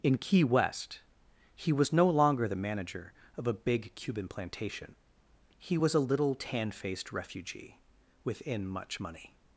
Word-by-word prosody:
In 135 -4 +5
Key 185 - +5
West, 130 -2 +2 0.5
he 160 - -1
was 145 0 +3
no 175 +3 +7
longer 145 -7 +5
the 100 - -4
manager 95 -2 -6 0.2
of - - -7
a 120 - +2
big 115 +2 -2
Cuban 105 -8 -6
plantation; - - -8 0.6
he 175 - -1
was 160 -1 +3
a 155 - +6
little 140 0 +2
tan 115 -4 -3
faced 95 -1 -7
refugee - - -9 0.4
within 105 -5 -4
much 95 -1 -7
money. - - -11
125 Hz, 150 wpm, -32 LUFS, 105-150 Hz, 0.6 s, no